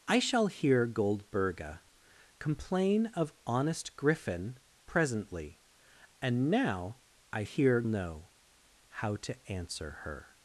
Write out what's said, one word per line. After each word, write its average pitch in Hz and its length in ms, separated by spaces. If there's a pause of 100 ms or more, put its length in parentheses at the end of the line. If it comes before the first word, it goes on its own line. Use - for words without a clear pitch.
I 233 120
shall 233 280
hear 131 400
Goldberga 101 920 (600)
complain 190 760
of 160 180 (120)
honest 139 500
Griffin 123 640 (280)
presently, 104 760 (600)
and 127 280
now 120 480 (340)
I 107 120
hear 123 420
know 90 440 (600)
how 104 280
to - 340
answer 87 400 (120)
her. 73 420